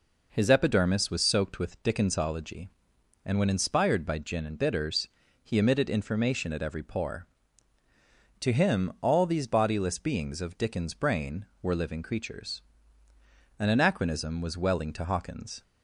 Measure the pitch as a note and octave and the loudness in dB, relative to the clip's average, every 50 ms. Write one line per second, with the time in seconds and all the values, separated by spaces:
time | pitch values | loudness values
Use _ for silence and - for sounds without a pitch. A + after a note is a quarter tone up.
0 | _ _ _ _ _ _ - - G#2 G#2 C3 C3+ - D3 A#2 G2 F2+ F2+ F#2+ G2+ | _ _ _ _ _ _ -2 0 6 6 6 6 6 4 4 4 6 6 4 2
1 | - - F#2 E2+ - G2 F#2+ G#2 G2 - - - F2+ - - _ _ A#2 A2 - | 0 -2 -2 0 2 2 2 2 0 0 -2 -6 -6 -6 -6 _ _ -2 0 2
2 | G#2+ F#2+ - - D#2 D#2+ D#2 D#2+ D#2 - - - F2 F#2 _ _ _ _ _ _ | 0 0 2 0 -2 -2 -2 -6 -8 -10 -12 -14 -14 -16 _ _ _ _ _ _
3 | _ _ _ _ _ - G2 G2+ G2+ G2 G2 F#2+ - - - D3+ G3 G3 C3 F2+ | _ _ _ _ _ -2 0 2 2 2 2 0 0 0 2 2 2 2 2 0
4 | D2 E2 D#2 D#2 D2+ - F2 E2+ D#2 D2+ D#2 D2+ C#3 D3+ A2 D#2+ D2+ D#2 - - | 0 -2 -4 -4 -4 -6 -6 -6 -4 -6 -4 -2 -2 0 0 -2 -2 -2 -4 -4
5 | - - _ _ _ _ _ _ _ - B2 G#2+ G2+ A#2+ C3+ C#3 C3+ - G2 G#2+ | -6 -6 _ _ _ _ _ _ _ 0 2 4 4 4 4 2 2 0 0 -2
6 | - - A2 G#2+ A#2 B2 C3 - - E2 D#2 D#2 D#2+ D#2 D2+ D#2 - - - G2 | -2 -2 -2 0 0 0 0 -2 -4 -4 -4 -4 -4 -4 -6 -8 -10 -6 -4 -4
7 | E2+ C#2+ G#1 - - _ _ _ _ _ _ _ _ _ _ _ _ _ _ _ | -4 -4 -6 -10 -12 _ _ _ _ _ _ _ _ _ _ _ _ _ _ _
8 | _ _ _ _ _ _ _ _ - C3 A2+ B2 F3+ G3+ C3+ F#2+ F#2 E2+ - _ | _ _ _ _ _ _ _ _ -2 0 2 4 4 4 4 2 0 -2 -4 _
9 | - A#2 D3 F3 F#3 E3+ E3+ D#3 C3+ A#2 - A2 A2 A2 A2 G#2 F#2+ F2+ - - | 0 2 4 4 2 2 0 -2 -2 0 2 2 4 4 2 0 0 0 -2 -2
10 | _ D#3+ D#3 F#2 D2+ C#2 D2+ F2 F2+ E2+ - _ A2+ A2 - F#2 E2+ D#2+ - _ | _ -2 -2 -2 -2 -4 -6 -6 -8 -8 -4 _ -4 -4 -2 -4 -4 -4 -4 _
11 | - D3 A2+ D#2+ C#2+ C#2 D2 F#2 G#2+ _ _ _ - F2+ F2 E2+ E2+ D2 D#2+ D#2+ | -2 0 0 0 -4 -6 -8 -10 -10 _ _ _ -2 -2 0 0 0 -2 -4 -8
12 | E2 - A2+ A2 - - - - - - - - _ _ _ _ _ - _ _ | -6 -4 -4 -4 -4 -8 -12 -12 -10 -12 -12 -12 _ _ _ _ _ -20 _ _
13 | - - - - _ _ _ - _ _ _ - G#2 G#2 A2 B2+ D#3 F#3 F#3+ - | -20 -20 -20 -20 _ _ _ -20 _ _ _ 0 2 4 4 6 4 4 4 2
14 | F#2+ E2+ D#2 D2 - D#2 D#2+ E2+ E2+ E2 D#2+ E2+ F2+ F#2 F#2 E2 D#2 D2+ D2+ - | -2 -2 -2 -4 -4 -6 -6 -4 -4 -4 -4 0 2 2 2 2 0 -6 -6 -6
15 | E2+ F2 F#2+ F2 - - C2+ - - - - - _ _ _ _ | -4 -2 -2 -2 -4 -6 -14 -12 -12 -14 -16 -16 _ _ _ _